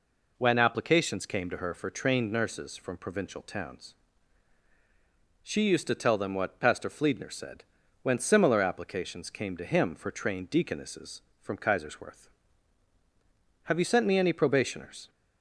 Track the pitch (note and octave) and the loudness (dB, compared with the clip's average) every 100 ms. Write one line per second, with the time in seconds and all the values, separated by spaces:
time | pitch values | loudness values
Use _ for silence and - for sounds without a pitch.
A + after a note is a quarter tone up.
0 | _ _ _ _ B2 A#2+ A#2+ - - E3 | _ _ _ _ 2 6 4 2 4 4
1 | - G2+ - G2+ F2+ F2 F2+ E2+ G2 - | 4 -6 -4 -6 -4 -6 -6 -6 -8 -2
2 | C3+ B2+ A2 A2+ G#2+ - C#2+ - - F2 | 0 2 0 0 -2 -4 -12 -12 -12 -10
3 | - F#2 F#2 - - G#2 D2+ C2 - _ | -8 -6 -8 -10 -10 -8 -8 -12 -20 _
4 | _ _ _ _ _ _ _ _ _ _ | _ _ _ _ _ _ _ _ _ _
5 | _ _ _ _ - G#3 G#3+ E3 - A#2 | _ _ _ _ -4 0 2 2 0 0
6 | B2+ G#2+ G2 G2 F#2 _ B2+ A2 G2+ - | 2 2 0 -2 -4 _ 2 2 -6 -2
7 | D3+ A2+ D2 - C2+ - _ _ _ _ | 0 0 -8 -12 -14 -16 _ _ _ _
8 | C3+ A#2+ - G#3+ E3+ G#2+ F#2 - F2 F#2+ | -2 0 4 6 8 6 4 -2 -8 -6
9 | - F2+ E2 - G#2 F2 F2 F3 A2 D#2 | -6 -10 -14 -8 -8 -8 -2 0 0 -2
10 | G2+ - A2 F#2 F#2 D#3+ - D2+ C2+ - | -10 -6 -6 -6 -2 -2 0 -6 -8 -14
11 | - - _ _ - A2 A2 G2 D2+ - | -16 -18 _ _ -10 -2 0 0 -2 -14
12 | - - - _ _ _ _ _ _ _ | -16 -18 -20 _ _ _ _ _ _ _
13 | _ _ _ _ _ _ - E3 E3+ A#3+ | _ _ _ _ _ _ -4 -2 2 2
14 | G#3 F#3+ F3+ D#3+ C#3+ C3+ B2 - - - | 4 4 2 2 2 4 2 -4 -16 -20
15 | - _ _ _ | -20 _ _ _